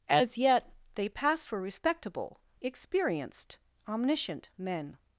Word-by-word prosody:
As 245 -1 +6
yet, 255 0 +5 0.2
they 205 -2 0
pass 300 +8 +2
for 210 -4 -4
respectable, 260 - -3 0.2
experienced, 255 +9 -2 0.3
omniscient 255 +8 0
men. 180 -6 -5
245 Hz, 105 wpm, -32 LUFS, 200-295 Hz, 0.3 s, As